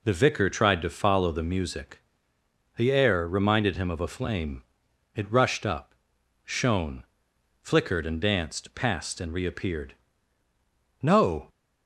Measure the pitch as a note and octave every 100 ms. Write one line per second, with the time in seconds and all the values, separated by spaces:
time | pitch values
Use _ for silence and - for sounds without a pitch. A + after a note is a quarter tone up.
0 | - E2+ C#3+ D3 F#2+ - G#2+ F2+ E2 -
1 | G2+ G2 F2+ D#2+ E2 F#2 F2 - - -
2 | _ _ _ _ _ _ _ - A#2+ C#3
3 | C3 F#2 E2+ G2 G2+ G#2+ G2+ E2 F#2 D#2+
4 | F2 - B2 G2+ D#2 C2 _ _ _ _
5 | _ - G2+ A#2+ B2+ - G#2+ D2+ - _
6 | _ _ _ _ - - C3 G2+ D#2 C2
7 | - _ _ _ _ _ - D#3+ D#3+ E2+
8 | D#2+ D#2+ G#2 G2+ D#2 - - - B2 E2
9 | - - F2 F2 F2+ - G2 D#2+ C#2+ _
10 | _ _ _ _ _ _ _ _ _ _
11 | C3 G#3+ C#3+ D#2 - _ _ _